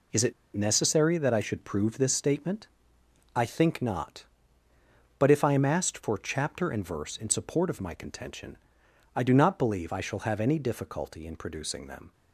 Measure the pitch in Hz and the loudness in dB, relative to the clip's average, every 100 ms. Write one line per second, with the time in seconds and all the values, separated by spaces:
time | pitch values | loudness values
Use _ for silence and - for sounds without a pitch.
0 | _ 107 120 - _ 101 107 - 160 160 | _ 0 0 -2 _ -2 0 2 2 4
1 | 156 170 135 113 - - - 101 110 113 | 4 4 2 2 0 -6 -4 0 0 2
2 | 131 - 147 143 170 214 - _ _ _ | 0 2 0 0 -2 -6 -8 _ _ _
3 | _ _ _ 120 117 - 165 - 123 87 | _ _ _ -2 -2 2 2 2 -2 -2
4 | - - - _ _ _ _ _ _ _ | -6 -12 -20 _ _ _ _ _ _ _
5 | _ _ 139 143 147 139 139 170 - - | _ _ 6 6 6 4 4 2 0 -4
6 | - 104 - - 143 - 175 107 90 78 | -4 -4 -4 -4 -4 -4 -4 -2 -4 -6
7 | 76 - 110 - - 143 90 - 95 - | -6 -10 -2 -2 0 -2 -2 -4 -8 -8
8 | - - - - - - _ _ _ _ | -12 -12 -14 -12 -16 -18 _ _ _ _
9 | _ 131 120 131 170 - 123 98 82 95 | _ -2 4 6 6 2 -2 -2 -6 -6
10 | - 101 117 104 113 156 127 107 - - | -6 -4 -4 -2 0 0 -2 -4 -8 -8
11 | 71 82 80 80 - 80 76 - 69 67 | -8 -10 -12 -10 -10 -8 -10 -10 -12 -16
12 | - _ _ | -18 _ _